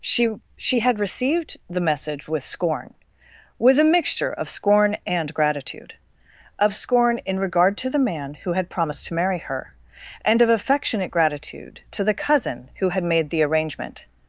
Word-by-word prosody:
She 235 Hz, -2 st, +4 dB, 0.2 s
she 250 Hz, -, +2 dB
had 240 Hz, -1 st, +1 dB
received 265 Hz, -, 0 dB
the 175 Hz, -1 st, -2 dB
message 150 Hz, -1 st, -2 dB
with 155 Hz, -3 st, -3 dB
scorn, 165 Hz, +4 st, -1 dB, 0.6 s
with 260 Hz, +3 st, +5 dB
a 305 Hz, -, +6 dB
mixture 330 Hz, +2 st, +2 dB
of -, -, -5 dB
scorn 210 Hz, 0 st, +3 dB
and 165 Hz, -4 st, -2 dB
gratitude, 150 Hz, -3 st, -3 dB, 0.6 s
of 205 Hz, 0 st, +2 dB
scorn 240 Hz, +2 st, +2 dB
in 190 Hz, 0 st, -4 dB
regard 190 Hz, +1 st, +2 dB
to 260 Hz, 0 st, -3 dB
the 290 Hz, -, +1 dB
man 155 Hz, -, -3 dB
who 170 Hz, +4 st, -5 dB
had 185 Hz, 0 st, -2 dB
promised 160 Hz, -4 st, -1 dB
to -, -, -8 dB
marry 180 Hz, +1 st, 0 dB
her, 135 Hz, -, -8 dB, 0.5 s
and 225 Hz, +2 st, +3 dB
of 240 Hz, -, +6 dB
affectionate 230 Hz, -3 st, +1 dB
gratitude 155 Hz, -3 st, -2 dB
to 200 Hz, -2 st, -2 dB
the 215 Hz, -, +3 dB
cousin 205 Hz, -, -1 dB
who 190 Hz, -, 0 dB
had 185 Hz, 0 st, -2 dB
made 165 Hz, -3 st, +1 dB
the 160 Hz, -2 st, 0 dB
arrangement. 155 Hz, 0 st, -2 dB
185 Hz, 170 wpm, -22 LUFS, 155-230 Hz, 0.6 s, a